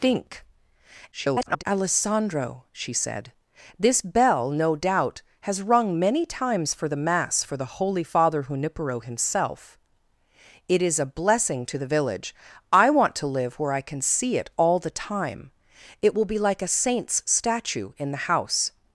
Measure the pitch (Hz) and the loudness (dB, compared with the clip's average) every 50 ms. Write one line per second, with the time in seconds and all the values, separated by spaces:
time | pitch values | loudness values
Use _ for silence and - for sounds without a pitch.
0 | - 254 247 - - _ - - - - _ _ _ _ _ _ _ - - - | 4 4 2 2 -2 _ -18 -18 -18 -20 _ _ _ _ _ _ _ -20 -20 -20
1 | - - - - - 139 135 240 247 - 190 160 - - 202 196 190 180 - - | -20 -18 -12 -4 -2 0 0 0 0 -2 -4 -4 -2 -2 0 0 0 0 0 -2
2 | - 208 214 220 220 202 170 147 127 120 - 127 _ _ _ - - - 120 - | 0 0 0 0 0 0 -2 -2 -4 -4 -8 -14 _ _ _ -12 -10 -6 -4 -4
3 | - 117 110 104 120 - _ _ _ _ _ - - - - - 180 240 - - | -4 -4 -6 -8 -10 -14 _ _ _ _ _ -20 -20 -20 -6 2 2 2 2 2
4 | - 180 - 233 254 254 185 131 117 135 147 151 160 160 160 151 180 185 190 185 | -2 0 2 4 4 4 4 2 0 0 0 0 2 0 0 0 0 0 0 2
5 | 143 117 - - _ _ _ _ - 202 202 190 196 208 240 240 233 202 170 165 | 0 -2 -4 -10 _ _ _ _ -6 -6 -4 -4 0 2 4 4 4 2 0 2
6 | 180 196 247 320 339 330 - - 262 254 233 180 160 143 - - 170 151 147 143 | 2 2 2 2 -2 -4 -4 -4 -2 -2 0 0 -2 -4 -4 -4 -4 -4 -2 -2
7 | 147 165 175 175 135 - - - - - 147 131 135 123 - - 190 196 196 180 | 0 0 0 0 0 -2 -4 -4 -4 -4 -6 -8 -8 -10 -4 -4 -2 -2 -2 -2
8 | 160 - - 170 165 165 156 147 135 127 147 135 139 156 _ - 160 135 123 120 | -4 0 2 4 4 4 2 0 -4 -4 -4 -4 -4 -4 _ -4 -4 -4 -4 -4
9 | - 120 120 - - - - 202 160 120 73 - - - - _ _ _ _ _ | -6 -8 -6 -4 -4 -2 0 0 -2 -2 -4 -10 -16 -20 -20 _ _ _ _ _
10 | _ _ _ _ _ _ _ _ - - - - _ - 180 180 180 175 143 - | _ _ _ _ _ _ _ _ -20 -20 -20 -20 _ 0 2 2 4 2 2 0
11 | 139 131 _ - 165 202 220 233 - - 151 127 123 - - 135 135 127 151 151 | -2 -2 _ -2 2 2 4 4 2 -2 -2 -4 -4 -6 -6 -6 -2 0 0 2
12 | 143 123 98 90 - - - - - - - - _ _ - 185 214 262 302 285 | 2 0 -2 -4 -8 -12 -16 -16 -20 -20 -20 -20 _ _ 6 6 8 8 6 6
13 | 220 - - - - 143 135 135 123 123 - - 151 143 139 139 - - 151 139 | 4 4 2 -2 -4 -2 0 0 -2 -2 -2 -4 -2 -2 -2 -2 -4 -6 -8 -4
14 | 131 - - - 247 254 220 127 - - _ - 165 165 175 180 165 165 _ - | -2 -2 -2 0 0 0 -2 -2 -4 -4 _ 2 4 4 4 2 0 -4 _ -8
15 | - - 208 202 175 135 98 - 139 135 _ _ _ _ _ - - - - _ | -8 -6 -4 -4 -4 -4 -6 -10 -16 -20 _ _ _ _ _ -20 -20 -20 -8 _
16 | - 208 - 214 220 180 220 214 208 202 196 - 190 175 - - - 254 247 226 | 0 2 2 2 0 0 0 0 0 0 0 0 -2 -2 -2 0 0 0 0 -2
17 | - - - - - - - - - 233 226 233 - - - 123 98 98 - - | -2 -2 -4 -4 -2 0 -2 0 0 0 -2 -2 -4 -6 -6 -6 -6 -8 -8 -8
18 | 147 139 143 131 - - 175 147 101 - - - - - _ _ _ _ | -6 -6 -4 -6 0 0 0 0 0 -2 -4 -2 -2 -4 _ _ _ _